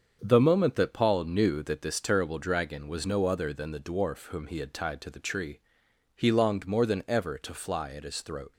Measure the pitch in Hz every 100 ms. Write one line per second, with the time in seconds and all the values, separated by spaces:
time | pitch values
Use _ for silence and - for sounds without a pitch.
0 | _ _ 101 120 147 185 170 - 92 -
1 | 113 95 82 90 107 73 76 78 80 -
2 | - 101 82 78 90 87 82 73 73 85
3 | 92 101 92 92 78 73 78 76 71 90
4 | 92 69 - 87 78 82 67 - 82 71
5 | - - - 101 80 - _ _ _ _
6 | _ _ 117 113 110 101 92 107 120 95
7 | - 113 85 67 - 82 - 85 73 71
8 | 73 - - 73 69